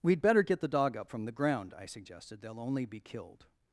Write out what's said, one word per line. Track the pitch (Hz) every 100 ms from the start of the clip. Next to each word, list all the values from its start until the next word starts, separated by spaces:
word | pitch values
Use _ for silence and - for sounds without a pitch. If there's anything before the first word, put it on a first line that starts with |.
"We'd | 170 180
better | 208 226
get | 190 185
the | 151
dog | 143 139 110
up | 101
from | 117
the | 110
ground," | 117 147 127 92 80
I |
suggested. | 95 - 92 87 - 107
"They'll | 110 113
only | 120 135
be | 120 110
killed." | - 113 87 - - _ _